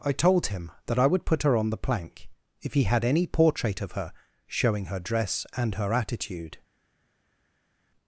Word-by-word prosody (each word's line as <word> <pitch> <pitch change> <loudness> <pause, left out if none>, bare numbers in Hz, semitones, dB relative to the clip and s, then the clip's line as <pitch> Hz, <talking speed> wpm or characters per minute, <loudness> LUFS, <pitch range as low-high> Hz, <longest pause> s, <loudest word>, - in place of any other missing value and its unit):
I 140 - +1
told 180 +5 +4
him 90 -5 -7 0.2
that 120 - -1
I 125 - +6
would 180 +6 +2
put 160 -2 +1
her 140 -4 +4
on 110 -1 +1
the 110 - -3
plank, 100 -10 -5 0.3
if - - -7
he 140 -2 +4
had 120 -1 +1
any 160 +8 +3
portrait 155 - +2
of - - -5
her - - -6 0.3
showing 105 -4 0
her 95 +1 -5
dress 110 +3 -1
and 120 -5 -1
her 100 +1 -2
attitude. 105 -9 -3
115 Hz, 180 wpm, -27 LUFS, 100-140 Hz, 0.3 s, I